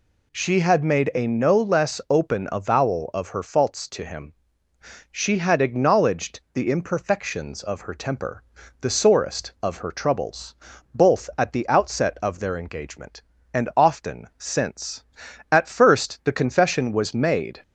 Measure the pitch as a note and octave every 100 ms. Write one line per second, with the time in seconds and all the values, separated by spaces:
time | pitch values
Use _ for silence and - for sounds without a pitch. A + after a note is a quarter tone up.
0 | _ _ _ - - F#3 E3+ E3+ D#3 C#3+
1 | C3+ B2+ A#2 A#2 C3+ G#3 G#3+ E3+ D#3 -
2 | - D3 D#3+ G#2+ F#2+ G2+ G2 A#2+ C3 E2+
3 | D#2 F#2+ F#2 G2+ - D3+ C#3 - - -
4 | D#2 D#2+ D2 _ _ _ _ _ - -
5 | _ - - G3+ F3 E3 C3+ B2 C#3+ G#3+
6 | C#3 F2 - - _ C3+ A#2 D3+ F3 E3+
7 | - G3 - - D2 C#2+ - - - E2
8 | - C3+ - - _ - - _ B2 -
9 | - E3+ - - - _ G2 F2 F2 -
10 | - C3+ A#1 - - _ - - _ -
11 | F3+ C3 - - A#2 B2 - D3 G3+ -
12 | G#2+ - G#2 F2+ G2 F2 E2+ D#2+ D2+ -
13 | - - _ _ _ B2 A#2 - D#3+ -
14 | F2+ B1 - _ - - G2 - - -
15 | _ - - - - D#3+ - - A#3+ C#3+
16 | - - - - B2+ - F3 - B2 G#2+
17 | G#2 A#2 D#3 A2+ A#1+ - _